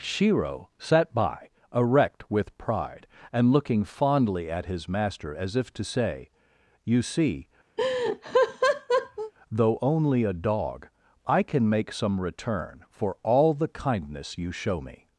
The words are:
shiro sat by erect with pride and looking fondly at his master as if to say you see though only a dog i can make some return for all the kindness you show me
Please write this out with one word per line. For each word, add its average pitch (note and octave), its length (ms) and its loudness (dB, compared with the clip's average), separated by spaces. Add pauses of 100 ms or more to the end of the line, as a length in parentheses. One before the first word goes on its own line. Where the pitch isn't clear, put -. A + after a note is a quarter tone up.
shiro A2 680 0 (100)
sat - 340 2
by G#2 360 -2 (240)
erect B2 560 2
with G#2 280 0
pride F2+ 480 -4 (260)
and A#2+ 200 4
looking B2+ 320 2
fondly G#2+ 680 0
at E2+ 160 -4
his F2 240 -6
master G2 460 -4
as F#2 200 -6
if B2+ 180 -2
to A2 100 -8
say F2+ 460 -4 (540)
you A#2 200 2
see G#2+ 440 -2 (2000)
though A2+ 300 2
only C#3+ 420 2
a G2+ 100 0
dog E2+ 540 -4 (400)
i E3 160 2
can A#2 260 2
make A2 220 0
some G2+ 300 -2
return F2+ 720 -6
for G2 320 -4
all C#3+ 320 4
the D3+ 140 -2
kindness D2 680 -6
you F2 140 -6
show F2+ 280 -4
me - 380 -16